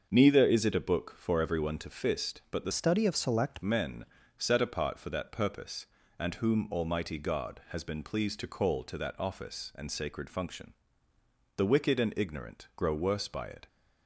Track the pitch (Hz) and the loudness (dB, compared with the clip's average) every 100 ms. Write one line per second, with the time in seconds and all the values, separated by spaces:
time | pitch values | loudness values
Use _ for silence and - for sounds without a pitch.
0 | _ 110 139 139 123 110 107 92 80 87 | _ 8 10 10 8 6 4 0 2 0
1 | - - - 85 78 82 76 76 78 - | 0 -10 -2 0 2 0 0 -4 -10 -4
2 | 127 87 - - _ 95 - - 165 185 | -2 -2 -4 -10 _ -6 -4 -2 0 2
3 | 220 - - 113 135 - 98 113 76 58 | 0 0 0 0 0 -4 -2 -2 -2 -8
4 | - - _ _ - 120 117 - 71 - | -14 -20 _ _ 0 2 2 0 -2 -4
5 | - 76 - - 104 - - - - _ | -6 -6 -6 -2 -2 -2 -12 -14 -14 _
6 | _ - 87 - 113 110 - 87 82 85 | _ -6 -6 -2 2 2 0 -2 -2 -2
7 | 82 80 76 76 57 - - 85 82 78 | -4 -4 -2 -2 -4 -12 -10 -8 -6 -8
8 | 73 107 107 - 92 - 95 69 64 78 | -4 -2 -2 -4 -10 -2 0 0 -4 -6
9 | 76 - 92 - - - - - 76 - | -6 -4 -6 -6 -12 -12 -12 -10 -8 -6
10 | 76 - 69 92 90 - - - _ _ | -6 -6 -8 -6 -6 -8 -16 -20 _ _
11 | _ _ _ _ _ - 98 143 151 123 | _ _ _ _ _ 0 4 4 4 2
12 | 110 - 98 76 57 - - - 87 78 | 2 0 -4 -4 -10 -16 -20 -2 0 2
13 | 90 104 - 69 55 50 - _ _ _ | 2 0 -2 -8 -8 -12 -18 _ _ _